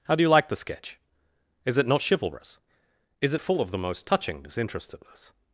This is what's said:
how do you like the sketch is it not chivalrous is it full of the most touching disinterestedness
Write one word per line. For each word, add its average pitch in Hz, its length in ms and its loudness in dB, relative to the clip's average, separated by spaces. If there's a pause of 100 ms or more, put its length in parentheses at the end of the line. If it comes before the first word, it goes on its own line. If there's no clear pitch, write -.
how 156 100 2
do 160 80 2
you 165 60 4
like 156 200 6
the - 60 -2
sketch - 440 -10 (640)
is 127 140 0
it 139 100 2
not 139 180 2
chivalrous - 520 -2 (640)
is 143 140 0
it 151 60 -4
full 185 200 0
of 95 100 -2
the 95 80 -4
most 90 280 -4
touching 80 360 -2
disinterestedness - 920 -10 (180)